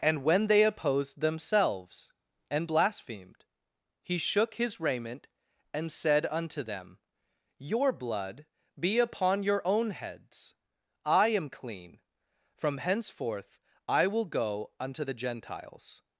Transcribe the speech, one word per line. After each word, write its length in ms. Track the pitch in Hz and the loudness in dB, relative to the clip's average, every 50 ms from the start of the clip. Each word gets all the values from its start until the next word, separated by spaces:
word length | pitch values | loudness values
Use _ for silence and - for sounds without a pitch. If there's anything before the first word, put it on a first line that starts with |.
And 220 | - 156 160 147 131 | 2 2 0 2 2
when 240 | 147 170 202 220 | 4 4 4 4
they 160 | 208 214 208 214 | 4 6 6 6
opposed 580 | 214 214 - - 151 135 139 143 - - 151 | 4 2 2 0 2 2 2 0 -2 -4 0
themselves, 920 | 156 156 160 160 - - 214 208 185 131 101 95 92 _ - - - - _ _ _ _ _ _ _ _ | 0 0 0 -2 -4 0 2 4 4 2 0 -4 -8 _ -16 -18 -18 -18 _ _ _ _ _ _ _ _
and 180 | 147 151 170 | -2 -2 -2
blasphemed, 800 | 156 156 156 180 214 202 - - - 113 98 92 92 - _ _ _ _ _ _ _ _ _ _ _ _ _ | 2 2 2 2 2 0 -6 -10 -10 -12 -12 -12 -18 -20 _ _ _ _ _ _ _ _ _ _ _ _ _
he 160 | _ - 180 | _ -4 -2
shook 380 | 170 - - - 202 220 226 - | -2 0 2 2 2 2 2 0
his 240 | - 233 233 - - | -4 -2 -2 -2 -2
raiment, 480 | 165 151 131 123 117 113 123 143 - _ _ _ _ _ _ _ _ _ - | -2 -2 -2 -2 -4 -8 -10 -12 -14 _ _ _ _ _ _ _ _ _ -6
and 180 | 151 165 165 | -4 -4 -4
said 340 | - - - 160 147 151 147 | -4 0 2 4 4 4 2
unto 380 | 147 151 165 170 160 - 151 | 0 -2 -4 -4 -4 -6 -6
them, 380 | 120 110 104 95 92 92 95 _ _ _ _ _ _ _ _ _ _ _ _ _ | -6 -6 -8 -8 -10 -14 -20 _ _ _ _ _ _ _ _ _ _ _ _ _
Your 340 | 135 143 208 233 277 277 | -6 -2 0 2 2 2
blood 540 | 196 123 123 120 110 101 95 95 101 135 151 _ _ _ _ _ _ - | 0 0 -4 -4 -2 -2 -4 -6 -8 -14 -20 _ _ _ _ _ _ -2
be 200 | 151 190 214 233 | 0 2 4 2
upon 460 | 240 240 - - 190 185 196 202 196 | 2 2 0 0 2 2 2 2 2
your 180 | 196 202 202 - | 0 0 2 2
own 260 | 180 202 220 233 226 | 2 2 2 0 -2
heads; 640 | 165 - 123 98 87 90 - _ - - - - _ _ _ _ _ _ _ _ _ _ _ | -4 -6 -10 -10 -12 -14 -18 _ -16 -14 -14 -16 _ _ _ _ _ _ _ _ _ _ _
I 260 | 151 156 180 208 233 | 4 4 6 6 4
am 200 | 226 196 156 135 | 2 0 -2 -4
clean: 500 | - - - 120 104 92 87 87 92 _ _ _ _ _ _ _ _ _ _ _ _ | -10 -10 -10 -10 -10 -10 -12 -16 -20 _ _ _ _ _ _ _ _ _ _ _ _
from 220 | _ - 151 143 135 | _ -2 -2 -2 -2
henceforth 840 | 135 175 196 233 220 - - - 143 117 107 101 - _ _ _ _ _ _ _ _ - | -2 -2 -2 -2 -2 -6 -8 -4 -4 -4 -4 -4 -8 _ _ _ _ _ _ _ _ 2
I 180 | 127 147 170 | 4 4 4
will 200 | 196 202 226 220 | 4 2 0 -2
go 460 | 160 - 131 117 107 104 104 107 - _ _ | 0 0 0 0 0 -2 -4 -6 -8 _ _
unto 240 | 131 135 131 - | -8 -8 -4 -6
the 120 | 151 131 131 | -4 -4 -4
Gentiles. 880 | 113 120 123 120 117 - - 92 85 - - - - - - - - _ _ _ | -4 -4 -4 -4 -6 -8 -10 -10 -10 -10 -14 -18 -18 -18 -18 -18 -20 _ _ _